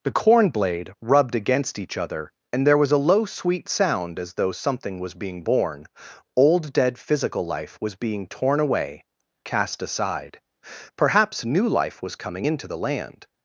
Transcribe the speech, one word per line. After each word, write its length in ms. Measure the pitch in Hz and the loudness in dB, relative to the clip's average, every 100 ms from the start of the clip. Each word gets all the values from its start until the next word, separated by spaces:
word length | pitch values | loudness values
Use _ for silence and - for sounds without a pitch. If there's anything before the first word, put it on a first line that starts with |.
The 80 | 143 | -2
corn 380 | - 214 233 202 | 2 6 6 4
blade 440 | 113 95 87 87 - | 2 0 -2 -8 -12
rubbed 360 | 113 143 131 | 2 2 4
against 420 | 113 101 131 139 - | 0 2 0 0 -6
each 180 | 95 | -6
other 360 | 107 87 80 78 _ _ | -6 -4 -6 -8 _ _
and 120 | 127 | 2
there 120 | 139 147 | 4 4
was 140 | 143 | 4
a 60 | 143 | 4
low 280 | 143 202 | 4 2
sweet 440 | 214 - 180 180 - | 2 -4 -2 -2 -4
sound 500 | - 185 107 87 85 | 0 0 0 -4 -6
as 140 | 90 | -6
though 180 | - 95 | -2 -2
something 480 | 92 143 131 101 92 | 0 -4 -4 -6 -6
was 140 | 90 | -8
being 320 | 87 98 90 | -6 -8 -6
born, 440 | 87 123 87 73 76 - - - _ | -2 0 0 -6 -16 -20 -20 -20 _
old 380 | - 143 175 151 | 4 6 4 2
dead 240 | 139 127 120 | 2 0 -2
physical 480 | - 147 120 101 | -2 -2 0 -4
life 320 | 85 76 78 - | -4 -6 -8 -8
was 140 | 107 | -8
being 320 | 95 117 104 92 | -4 -4 -4 -8
torn 320 | - 131 143 | -4 -2 0
away, 440 | 151 104 71 73 _ _ _ _ | 0 0 -2 -8 _ _ _ _
cast 400 | - 113 98 - | -6 -2 -2 -4
aside. 560 | - - 98 82 73 - _ _ - - - - | -8 -4 -4 -4 -8 -20 _ _ -20 -20 -20 0
Perhaps 480 | 135 202 208 - | 4 4 2 -4
new 220 | 117 156 226 | -2 0 2
life 340 | 107 76 - | 0 0 -4
was 140 | 92 | -10
coming 320 | - - 90 | -8 -8 -4
into 220 | 127 156 87 | -2 -2 -6
the 120 | 82 | -6
land. 480 | 110 135 64 50 - _ | -4 -4 -6 -14 -20 _